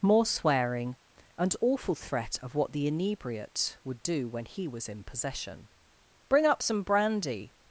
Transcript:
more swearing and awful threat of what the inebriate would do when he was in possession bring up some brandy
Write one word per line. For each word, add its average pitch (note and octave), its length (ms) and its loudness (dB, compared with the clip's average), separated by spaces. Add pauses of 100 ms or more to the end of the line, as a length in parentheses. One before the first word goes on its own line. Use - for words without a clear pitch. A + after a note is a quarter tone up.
more G#3+ 240 6
swearing B2 680 0 (420)
and F3+ 240 0
awful A#3+ 340 2
threat - 460 -4
of B2+ 140 -10
what D3 160 0
the C#3+ 160 0
inebriate D3+ 960 -2
would B2+ 200 -8
do D3+ 240 0
when A#2 180 -6
he F#3 220 -6
was A#2 220 -8
in G#2 140 -10
possession - 640 -8 (640)
bring D4+ 160 6
up D4+ 180 4
some G#3 200 0
brandy G3+ 720 0 (160)